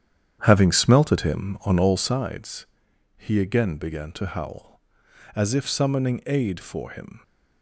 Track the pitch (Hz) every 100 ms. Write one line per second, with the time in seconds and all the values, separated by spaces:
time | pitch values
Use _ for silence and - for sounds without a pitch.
0 | _ _ _ _ - 104 95 - - 131
1 | 147 90 80 80 95 98 - 90 95 92
2 | - 127 98 - - - - _ _ _
3 | _ _ - 107 95 120 107 76 82 78
4 | 78 - 92 87 71 - - _ _ _
5 | _ - - - 104 135 - - 139 135
6 | 131 123 - 143 113 87 - 80 58 -
7 | - - _ _ _ _